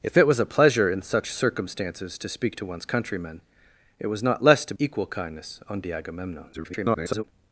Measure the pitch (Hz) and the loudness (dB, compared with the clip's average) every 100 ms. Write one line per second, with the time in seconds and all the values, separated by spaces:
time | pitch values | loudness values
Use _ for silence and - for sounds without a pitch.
0 | - 170 147 123 107 - 151 120 95 92 | 6 6 6 4 2 6 6 8 2 2
1 | - 113 - - 123 - 95 - 92 - | 0 0 0 0 0 0 -8 -4 -6 -6
2 | 92 - 101 - 117 - 98 85 - 120 | -10 -8 -8 -4 -4 -4 -8 -8 -4 -4
3 | 113 95 82 80 _ _ _ _ _ _ | -2 -6 -8 -14 _ _ _ _ _ _
4 | 104 107 127 120 135 139 - - 143 - | -6 0 0 2 4 4 2 -4 -4 -2
5 | 92 - 85 78 - - - 101 87 80 | -6 -6 -8 -10 -14 -18 -10 -8 -6 -8
6 | 80 85 92 78 78 - 80 90 110 110 | -8 -8 -10 -10 -14 -14 -10 -4 0 0
7 | 85 107 110 _ _ | -2 -4 -6 _ _